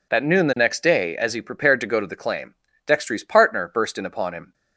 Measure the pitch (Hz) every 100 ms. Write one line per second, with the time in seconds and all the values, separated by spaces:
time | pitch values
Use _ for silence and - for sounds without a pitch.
0 | _ 117 143 190 156 123 117 - 165 147
1 | 87 - 117 113 - 117 147 131 - 113
2 | 98 - 113 85 64 _ _ _ - 151
3 | - 104 - 123 113 107 85 117 107 -
4 | 95 110 90 85 - _ _